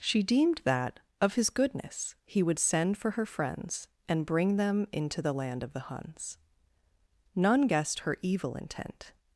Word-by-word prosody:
She 215 -3 +3
deemed 300 - +4
that, 125 -1 0 0.2
of 200 0 +3
his 235 -3 +4
goodness, 265 +1 -2
he 200 - +1
would 170 -3 +2
send 175 +5 +3
for 220 +1 -1
her 225 +1 -2
friends - - -5 0.2
and 160 -3 0
bring 170 +6 +2
them 205 0 +1
into 155 +2 -3
the 150 -3 0
land 130 -2 -5
of 120 - -8
the 135 - -6
Huns. 155 - -10 1.0
None 230 +9 +5
guessed 150 - +1
her 150 -2 -2
evil 185 -8 -2
intent. - - -11
185 Hz, 165 wpm, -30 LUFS, 150-205 Hz, 1.0 s, None